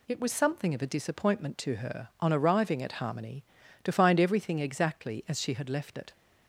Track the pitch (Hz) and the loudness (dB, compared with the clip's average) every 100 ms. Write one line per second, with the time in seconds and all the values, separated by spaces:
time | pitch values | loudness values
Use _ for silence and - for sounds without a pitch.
0 | - 247 240 - 294 320 180 135 131 151 | -6 -4 -2 2 0 2 -2 -2 -2 -4
1 | - - 202 202 147 - - 107 123 - | -4 -2 0 0 -4 -6 -6 -4 -6 -8
2 | 117 _ 165 151 156 196 214 139 131 - | -10 _ 2 4 4 4 2 -2 -4 -6
3 | 120 113 113 135 _ _ - - - - | -6 -6 -10 -12 _ _ -20 -6 -2 6
4 | 180 170 180 208 - 160 143 135 165 - | 6 8 4 2 -2 -4 -4 0 0 0
5 | 127 110 - 147 - 127 127 143 - - | -8 -8 -6 -4 -2 -4 -4 -4 -6 -14
6 | - _ _ _ | -16 _ _ _